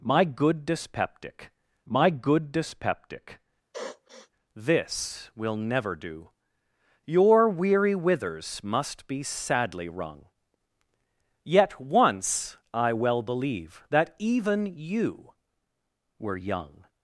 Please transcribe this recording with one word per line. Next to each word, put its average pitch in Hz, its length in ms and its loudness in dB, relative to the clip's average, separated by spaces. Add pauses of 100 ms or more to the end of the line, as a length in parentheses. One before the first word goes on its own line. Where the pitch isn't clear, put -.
My 147 220 4
good 151 400 0
dyspeptic - 840 -6 (380)
my 143 220 4
good 147 400 0
dyspeptic, - 880 -6 (1120)
this - 800 -2
will 110 200 -4
never 107 400 -2
do; 80 340 -12 (800)
Your 220 420 6
weary 196 460 2
withers 135 640 -2
must 113 460 -4
be 135 160 -6
sadly 90 680 -4
wrung! 78 360 -10 (1160)
Yet 180 380 4
once 135 760 0 (140)
I 117 220 2
well 120 300 0
believe 123 680 -6
that 151 300 2
even 208 480 -2
you 170 680 -6 (880)
Were 101 180 -4
young. 90 480 -6 (200)